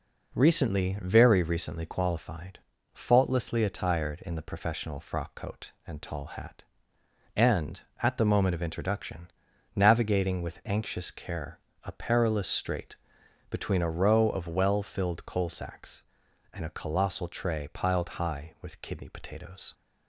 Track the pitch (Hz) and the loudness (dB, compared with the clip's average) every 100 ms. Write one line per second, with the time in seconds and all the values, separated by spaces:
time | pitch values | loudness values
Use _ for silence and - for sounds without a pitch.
0 | _ _ _ - 147 - 127 98 92 98 | _ _ _ 4 4 6 2 2 0 -2
1 | 92 110 123 95 82 85 - 82 82 - | 4 8 8 8 4 0 -2 -6 -6 0
2 | 90 85 - 80 90 - _ _ _ - | 0 -2 -6 -10 -12 -16 _ _ _ -20
3 | - 123 135 127 - 117 104 - 92 85 | 4 4 6 0 0 0 0 0 0 0
4 | 76 76 - 82 - - 85 80 80 71 | -2 -6 -6 -6 -6 -6 -6 -6 -8 -8
5 | - 78 71 - - - - _ - 78 | -4 -6 -6 -10 -12 -12 -18 _ -12 -10
6 | - 76 71 - 76 - _ _ _ _ | -8 -8 -8 -10 -12 -16 _ _ _ _
7 | _ _ _ - 123 98 76 87 _ _ | _ _ _ 2 4 4 0 -8 _ _
8 | 120 - 107 104 95 85 85 - 80 101 | -2 2 4 4 4 2 -2 -4 -4 -4
9 | - 85 85 _ _ _ _ 98 101 117 | -6 -14 -16 _ _ _ _ 4 6 6
10 | 107 101 95 92 85 - - 104 - - | 4 2 2 -2 -4 -6 -4 -2 -2 -6
11 | - - - 85 73 - _ _ - - | -6 -8 -6 -6 -6 -12 _ _ -14 -10
12 | - 120 113 107 - - - 78 - - | 0 2 2 0 0 -2 -2 -6 -8 -20
13 | _ _ _ _ _ - - 95 85 82 | _ _ _ _ _ -8 0 0 0 2
14 | 98 110 110 - 85 85 98 101 98 - | 4 4 2 0 -2 0 2 0 -4 -4
15 | 90 85 - 92 87 - - - - - | -2 -4 -4 -4 -2 -6 -10 -12 -12 -12
16 | _ _ _ _ _ 101 82 - - 80 | _ _ _ _ _ -8 -8 -6 -2 0
17 | 98 - 87 - 90 78 71 - 92 92 | 0 -2 -6 -4 -4 -4 -6 -2 0 2
18 | 85 - 85 71 78 _ 87 - - 78 | 0 -2 -4 -4 -10 _ -14 -14 -10 -8
19 | 69 - - 78 80 90 - - _ _ | -8 -12 -12 -12 -12 -12 -14 -16 _ _